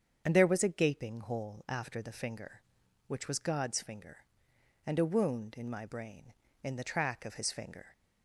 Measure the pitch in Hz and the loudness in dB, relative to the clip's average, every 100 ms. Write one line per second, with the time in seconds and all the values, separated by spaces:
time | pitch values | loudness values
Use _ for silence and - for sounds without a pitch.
0 | _ _ 156 165 185 180 202 - 160 143 | _ _ 6 8 8 8 2 4 4 4
1 | 113 117 104 117 107 104 - 127 113 117 | -6 -8 -4 -4 -4 -10 -6 -6 -4 -8
2 | 113 - 120 110 101 - _ _ _ _ | -8 -6 -6 -6 -12 -16 _ _ _ _
3 | _ 127 - 143 - 151 127 - - 107 | _ -6 -4 -2 0 0 0 -2 -6 -12
4 | 87 - _ _ _ _ _ _ - 156 | -14 -18 _ _ _ _ _ _ -2 0
5 | 165 208 185 120 107 120 120 113 107 117 | 4 4 4 0 -6 -8 -6 -6 -6 -8
6 | 110 101 - - _ _ 135 127 127 170 | -10 -14 -20 -20 _ _ -6 -4 -2 0
7 | 143 117 110 - - - 110 - - _ | 0 -2 -10 -4 -4 -4 -10 -14 -18 _
8 | _ _ | _ _